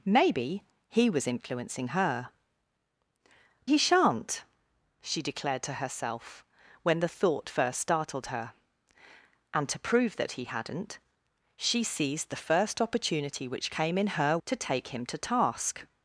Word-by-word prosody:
Maybe 200 - +4 0.3
he 230 +2 +5
was 220 - 0
influencing 125 +1 -4
her. 190 +5 0 1.4
"He 295 +4 +5
sha'n't!" 360 +5 +5 0.6
she - - -2
declared - - -3
to - - -4
herself - - -6 0.4
when 165 -2 +3
the 175 - +2
thought 165 -1 0
first 125 +1 0
startled 155 -6 0
her, 115 -3 -6 1.0
and 150 -3 0
to - - -1
prove 235 -1 +2
that - - -2
he 125 - -7
hadn't 130 - -7 0.6
she 235 -1 +3
seized 155 -7 -1
the - - -6
first 195 +8 +2
opportunity 150 - -1
which 130 - -4
came 160 +4 0
in 205 +1 +3
her 155 -3 +2
to 260 - -1
take 130 - -2
him 120 -2 -6
to 160 - -5
task. 240 +9 0
165 Hz, 140 wpm, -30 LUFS, 135-220 Hz, 1.4 s, he